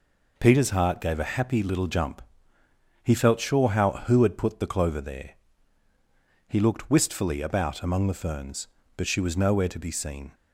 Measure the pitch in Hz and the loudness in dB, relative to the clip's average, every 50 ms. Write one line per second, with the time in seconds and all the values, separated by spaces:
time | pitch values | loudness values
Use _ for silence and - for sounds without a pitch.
0 | _ _ _ _ _ _ _ _ - 120 127 143 131 - 101 95 87 90 87 - | _ _ _ _ _ _ _ _ 6 6 6 6 4 2 2 2 2 2 0 -2
1 | - 85 80 78 78 - - - 127 - 127 113 98 92 95 90 92 85 - 90 | -2 -4 -2 -2 -4 -4 -4 -6 -4 -2 -2 -2 0 0 -2 -2 -2 -2 0 -2
2 | 80 67 - - - _ _ _ _ _ _ _ _ _ _ _ _ _ _ _ | -2 -2 -6 -12 -20 _ _ _ _ _ _ _ _ _ _ _ _ _ _ _
3 | _ - 117 113 - 117 113 - - - 139 139 131 113 101 110 101 98 - - | _ 0 2 4 4 2 2 2 -2 -2 0 2 2 2 2 2 2 2 0 -2
4 | - - 120 123 120 104 - - - 110 - - 101 - - 98 87 85 76 76 | 0 2 4 4 4 4 2 0 -4 -4 -2 -4 -6 -4 0 0 0 0 0 -4
5 | 69 73 67 65 67 - - _ _ _ _ _ _ _ _ _ _ _ _ _ | -8 -8 -12 -12 -14 -16 -18 _ _ _ _ _ _ _ _ _ _ _ _ _
6 | _ _ _ _ _ _ _ _ _ _ - 104 101 113 104 - - - 131 160 | _ _ _ _ _ _ _ _ _ _ 0 2 2 2 2 0 -2 2 2 2
7 | - - - - 101 87 73 71 73 78 - 101 85 76 73 - - 90 90 92 | 2 0 -4 -4 -4 -2 -2 -4 -4 -2 -2 -2 -2 -2 -4 -6 -4 -2 0 0
8 | 98 98 90 - - 87 78 71 69 69 71 - - _ _ _ _ _ _ - | 0 -2 -2 -4 -6 -6 -6 -6 -10 -12 -12 -14 -14 _ _ _ _ _ _ -6
9 | 90 - - 101 92 90 82 92 98 98 104 101 92 90 - 82 80 85 - - | -4 -4 -2 -2 -2 -2 0 0 2 2 2 2 0 -2 -4 -6 -10 -8 -8 -8
10 | - 76 69 69 67 69 _ _ _ _ | -8 -8 -10 -10 -14 -16 _ _ _ _